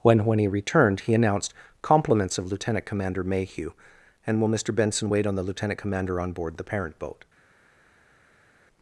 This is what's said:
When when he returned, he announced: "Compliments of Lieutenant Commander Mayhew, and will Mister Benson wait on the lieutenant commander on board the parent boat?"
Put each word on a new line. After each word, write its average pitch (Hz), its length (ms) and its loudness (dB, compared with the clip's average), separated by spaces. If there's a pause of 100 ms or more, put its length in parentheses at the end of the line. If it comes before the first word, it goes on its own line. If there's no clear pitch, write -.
When 110 220 6
when 110 140 2
he 104 80 2
returned, 101 540 2
he 117 120 0
announced: 107 400 0 (300)
"Compliments 123 560 2
of 92 120 -6
Lieutenant 101 340 -4
Commander 95 380 -4
Mayhew, 92 500 -4 (520)
and 110 160 0
will 107 60 2
Mister 110 260 -2
Benson 107 380 0
wait 104 180 2
on 101 80 -2
the 95 80 -2
lieutenant 98 380 -4
commander 92 420 -4
on 90 120 -4
board 82 260 -8
the - 60 -10
parent 92 340 -6
boat?" - 260 -12 (1600)